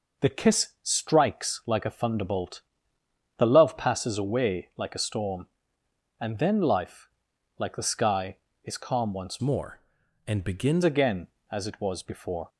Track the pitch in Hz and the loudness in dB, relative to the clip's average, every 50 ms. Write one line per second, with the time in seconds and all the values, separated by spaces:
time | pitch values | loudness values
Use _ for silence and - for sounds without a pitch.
0 | _ _ _ _ - 135 - - - 226 214 - - - _ _ _ - - - | _ _ _ _ -2 0 0 4 2 2 4 4 -2 -4 _ _ _ -4 -4 -4
1 | - - 156 156 143 113 - - - - - - _ 117 113 107 - 110 - - | 0 4 6 6 6 4 0 -4 -8 -8 -8 -6 _ -2 -2 0 0 -4 -4 -2
2 | 120 117 113 107 98 87 101 95 87 - - - _ _ _ _ _ _ _ _ | -2 -2 0 -2 -2 -2 -2 -2 -2 -6 -10 -18 _ _ _ _ _ _ _ _
3 | _ _ _ _ _ _ _ - 123 113 127 156 160 135 - - - 131 113 - | _ _ _ _ _ _ _ 2 4 8 8 8 8 8 2 -2 -2 -2 -2 0
4 | - 123 104 104 101 101 110 127 127 107 92 87 - _ _ - 104 92 - - | -2 -4 -2 -2 -2 -2 0 0 0 0 0 -2 -6 _ _ -8 -8 -8 -6 -6
5 | - - - 113 107 98 95 92 87 _ _ _ _ _ _ _ _ _ _ _ | -8 -4 -4 -4 -4 -4 -6 -8 -10 _ _ _ _ _ _ _ _ _ _ _
6 | _ _ _ _ 117 113 110 104 147 185 214 214 180 135 107 92 85 - - - | _ _ _ _ -6 -6 -2 0 0 0 2 2 4 4 2 2 0 -4 -12 -20
7 | - _ _ _ _ _ _ _ _ _ _ - 107 95 - - 110 - - - | -20 _ _ _ _ _ _ _ _ _ _ -8 -8 -6 -6 -4 -4 -4 -2 0
8 | 120 107 101 95 92 92 92 _ _ _ _ _ _ 110 - - - - 135 120 | 2 2 2 0 -2 -6 -12 _ _ _ _ _ _ -12 -12 -10 -6 -4 -2 -2
9 | 117 107 95 95 92 92 - - 123 139 139 90 73 - - - _ _ _ _ | 0 -2 -4 -6 -8 -8 -8 -4 -2 -2 -2 -2 -4 -8 -14 -20 _ _ _ _
10 | _ _ _ _ _ - 107 101 87 107 92 90 123 135 156 180 180 165 139 143 | _ _ _ _ _ -4 -4 -2 -2 -4 -4 -2 0 2 2 4 2 2 4 4
11 | 139 123 101 90 87 _ _ _ _ _ 104 104 98 107 - _ 104 98 92 85 | 2 2 0 -2 -8 _ _ _ _ _ -8 -6 -6 -8 -8 _ -4 -4 -4 -4
12 | - - - - - 90 90 85 80 - _ | -8 -12 -14 -10 -8 -8 -6 -6 -8 -10 _